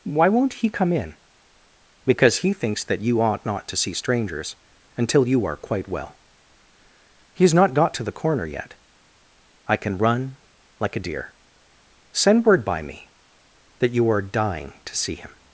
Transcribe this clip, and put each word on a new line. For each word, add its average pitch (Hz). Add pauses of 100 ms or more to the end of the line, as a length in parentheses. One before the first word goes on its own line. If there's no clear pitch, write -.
"Why 156
won't 254
he -
come 180
in?" 98 (880)
"Because 127
he 196
thinks 107
that -
you 117
ought 110
not 104
to 95
see -
strangers, 98 (420)
until 120
you 123
are 76
quite 98
well. 73 (1160)
He 180
has 160
not 175
got 151
to -
the 104
corner 139
yet. - (920)
I 107
can 98
run 123 (420)
like 107
a 104
deer. 82 (800)
Send 226
word 180
by 82
me, - (680)
that 123
you 117
are 104
dying 95 (120)
to -
see -
him." - (180)